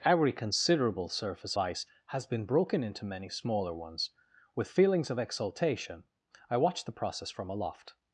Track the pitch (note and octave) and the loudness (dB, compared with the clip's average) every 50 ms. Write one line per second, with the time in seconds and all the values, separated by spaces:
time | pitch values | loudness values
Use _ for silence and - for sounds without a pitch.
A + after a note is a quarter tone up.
0 | - D3+ F3+ E3 D#3 C3 - - A#2 G#2+ - - - - E3+ D#3 B2+ A2+ F#2 F#2 | 6 6 6 6 6 4 2 0 -4 -2 -2 0 4 4 4 4 4 2 2 0
1 | F2 E2+ - - A2+ G2+ F2 - - G2 - G#2 F#2 F2+ E2+ - - _ _ _ | -4 -4 -4 -4 -4 -4 -4 -6 -8 -2 0 0 0 0 -2 -6 -8 _ _ _
2 | _ - - C3+ - _ B2 A2+ G#2 G2 B2+ D#3+ F#3 - - E3+ B2 G#2 G2+ - | _ -6 -6 -6 -4 _ -4 -4 -2 2 4 4 4 4 0 0 0 -2 -4 -6
3 | - G2+ F#2+ F#2 F#2+ F#2 - - - A#2+ A2 G#2 F#2+ F2 E2 E2 E2 E2 E2 D#2+ | -6 -6 -6 -6 -8 -10 -10 -6 -2 0 0 0 0 -2 -4 -6 -8 -10 -8 -8
4 | - - _ _ _ _ _ - _ _ _ B2+ B2 - - - F#3+ G3 F#3+ F3 | -8 -8 _ _ _ _ _ -20 _ _ _ -4 -4 0 4 6 6 6 6 2
5 | C#3+ - B2+ A#2+ A#2 - - - A2 G2 - - E3+ D#3+ B2 - - - F2 - | 2 0 -2 -2 -2 -4 -4 -4 -4 -4 0 0 0 0 0 -2 -6 -12 -12 -14
6 | - _ _ _ _ _ - - - _ A#2+ A#2+ C#3+ F3+ F#3 - - B2+ A2 - | -16 _ _ _ _ _ -20 -20 -6 _ 2 2 2 2 0 -2 -10 -10 -6 -4
7 | A#2 G2 - - - - - - G2+ F#2 F#2+ G#2 G2 E2 - - - - - _ | -4 -4 -4 -6 -10 -10 -8 -8 -6 -6 -4 -4 -4 -4 -6 -10 -20 -20 -20 _
8 | _ _ | _ _